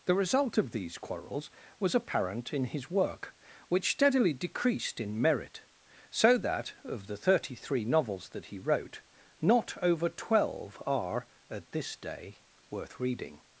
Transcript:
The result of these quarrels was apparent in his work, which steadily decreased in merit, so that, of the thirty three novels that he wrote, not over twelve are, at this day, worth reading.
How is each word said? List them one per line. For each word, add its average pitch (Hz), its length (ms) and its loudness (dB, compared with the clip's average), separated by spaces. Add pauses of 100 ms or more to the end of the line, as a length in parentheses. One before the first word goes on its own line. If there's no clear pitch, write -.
The 180 100 4
result 220 420 2
of 131 140 0
these 92 260 -4
quarrels 92 540 -8 (280)
was 185 140 0
apparent 110 600 0
in 135 120 0
his 131 240 -6
work, 175 460 -2 (340)
which 180 220 2
steadily 254 420 4
decreased - 680 -2
in 107 220 -2
merit, 135 420 2 (460)
so 240 300 6
that, 92 340 -2 (100)
of 120 220 -8
the 101 120 -6
thirty 185 360 2
three 120 320 -2
novels 117 440 0
that 101 160 -8
he 101 120 -10
wrote, 139 440 -2 (400)
not 214 400 2
over 170 280 2
twelve 95 760 -2
are, 117 400 0 (240)
at 101 200 -10
this - 240 -4
day, 87 440 -10 (320)
worth 98 280 -8
reading. 92 420 -4 (180)